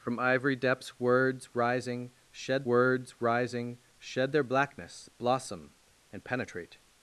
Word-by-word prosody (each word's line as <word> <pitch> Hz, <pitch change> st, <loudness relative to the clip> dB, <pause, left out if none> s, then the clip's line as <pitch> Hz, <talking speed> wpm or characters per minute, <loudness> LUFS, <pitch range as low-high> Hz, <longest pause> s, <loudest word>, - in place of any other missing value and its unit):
From 120 Hz, 0 st, -4 dB
ivory 130 Hz, +3 st, +3 dB
depths 130 Hz, +1 st, -1 dB
words 125 Hz, +1 st, +2 dB
rising 125 Hz, 0 st, -1 dB, 0.2 s
shed 135 Hz, +1 st, -3 dB
words 125 Hz, +1 st, +3 dB
rising 120 Hz, +1 st, -1 dB, 0.2 s
shed 130 Hz, +2 st, -2 dB
their 150 Hz, -2 st, +4 dB
blackness, 135 Hz, +2 st, -2 dB
blossom 120 Hz, -, -2 dB, 0.4 s
and -, -, -15 dB
penetrate. -, -, -6 dB
125 Hz, 120 wpm, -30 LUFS, 120-130 Hz, 0.4 s, their